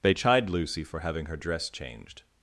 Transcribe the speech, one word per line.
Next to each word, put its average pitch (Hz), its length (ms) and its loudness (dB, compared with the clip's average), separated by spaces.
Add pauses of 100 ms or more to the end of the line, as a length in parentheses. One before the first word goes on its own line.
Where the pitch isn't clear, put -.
They 98 120 6
chide 120 380 4
Lucy 82 340 -2
for 80 180 -8
having 80 240 -4
her 78 120 -6
dress 82 320 -4
changed. 58 540 -14 (200)